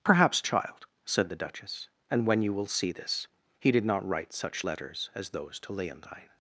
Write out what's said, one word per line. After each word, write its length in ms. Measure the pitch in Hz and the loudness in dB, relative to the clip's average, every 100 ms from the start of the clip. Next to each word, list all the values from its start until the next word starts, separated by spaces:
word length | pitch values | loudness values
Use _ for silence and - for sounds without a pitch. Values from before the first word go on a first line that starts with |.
"Perhaps, 380 | - 180 165 - | 8 8 8 4
child," 440 | - 104 - - - _ | 0 0 0 -14 -20 _
said 240 | - - 90 | -2 0 0
the 60 | |
Duchess. 520 | 82 73 - 107 - - _ _ | -4 -8 -10 -14 -14 -14 _ _
"And 160 | 120 | 0
when 160 | 113 110 | 2 2
you 120 | 104 | 2
will 140 | 101 101 | -2 -4
see 240 | - 90 | -2 -2
this 380 | 85 - - - _ _ _ | -4 -6 -8 -8 _ _ _
he 140 | 139 | 4
did 120 | 120 | 4
not 240 | 107 98 95 | 4 0 0
write 260 | 80 80 | -4 -4
such 320 | - - - | -8 -6 -4
letters 480 | 92 76 69 78 - | -4 -4 -8 -10 -10
as 160 | 101 95 | -8 -8
those 280 | 82 73 - | -8 -8 -12
to 120 | - | -8
Leontine." 560 | 101 90 65 - - - _ | -6 -6 -8 -16 -18 -18 _